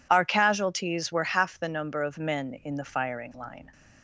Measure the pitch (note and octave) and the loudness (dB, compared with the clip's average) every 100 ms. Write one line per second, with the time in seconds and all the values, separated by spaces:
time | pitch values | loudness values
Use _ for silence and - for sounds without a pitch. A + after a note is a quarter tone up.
0 | _ F3+ F3 G#3 G#3 G#3 F#3+ - F3+ E3+ | _ 4 6 4 4 4 0 -2 -2 -2
1 | D#3+ E3+ D#3+ F#3 F#3 - E3+ D#3 D3+ D3 | -2 -2 0 2 2 0 -4 -2 -4 -2
2 | D3 D3 D#3 D3 C3+ B2+ D3 C#3+ C3+ C3+ | -4 -2 -2 -2 -4 -8 -6 -6 -4 -2
3 | B2+ A#2+ A#2+ B2 A#2+ - - - - - | -2 -4 -10 -14 -14 -14 -20 -20 -20 -20